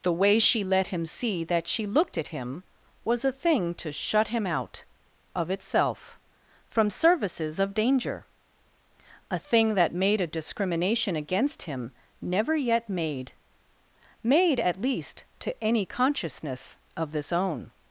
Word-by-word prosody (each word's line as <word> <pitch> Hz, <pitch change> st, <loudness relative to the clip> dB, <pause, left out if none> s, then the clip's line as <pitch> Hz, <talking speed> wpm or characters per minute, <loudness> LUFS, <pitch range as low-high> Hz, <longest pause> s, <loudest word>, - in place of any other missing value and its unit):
The 180 Hz, -1 st, +2 dB
way 200 Hz, +5 st, +5 dB
she 225 Hz, -1 st, +7 dB
let 190 Hz, 0 st, +2 dB
him 170 Hz, -3 st, -3 dB
see 180 Hz, +1 st, -3 dB
that 170 Hz, 0 st, -1 dB
she 220 Hz, -, +4 dB
looked 290 Hz, -, +1 dB
at 160 Hz, -, -3 dB
him 130 Hz, +7 st, -7 dB, 0.4 s
was 235 Hz, +2 st, 0 dB
a 270 Hz, -, +3 dB
thing 265 Hz, -, 0 dB
to 160 Hz, -2 st, -5 dB
shut 215 Hz, +8 st, +2 dB
him 225 Hz, -3 st, -1 dB
out, 170 Hz, -4 st, -4 dB, 0.5 s
of 170 Hz, +1 st, -2 dB
itself, 190 Hz, -, -2 dB, 0.5 s
from 220 Hz, -2 st, +2 dB
services 195 Hz, -, +1 dB
of 195 Hz, +1 st, 0 dB
danger, 245 Hz, +4 st, +1 dB, 1.0 s
a -, -, -1 dB
thing 225 Hz, -6 st, +3 dB
that 175 Hz, -4 st, +3 dB
made 195 Hz, +3 st, +2 dB
a 180 Hz, -, 0 dB
discrimination 180 Hz, +5 st, -1 dB
against 185 Hz, -, -1 dB
him 130 Hz, -6 st, -6 dB, 0.3 s
never 215 Hz, -, 0 dB
yet 235 Hz, -6 st, +1 dB
made 155 Hz, -8 st, -4 dB, 0.9 s
made 295 Hz, +4 st, +4 dB
at 180 Hz, +1 st, 0 dB
least 255 Hz, +5 st, -3 dB
to -, -, -6 dB
any 220 Hz, -1 st, +2 dB
consciousness 165 Hz, -, -2 dB, 0.2 s
of 160 Hz, -2 st, -4 dB
this 150 Hz, 0 st, -4 dB
own. 175 Hz, -5 st, -2 dB
195 Hz, 145 wpm, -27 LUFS, 165-230 Hz, 1.0 s, she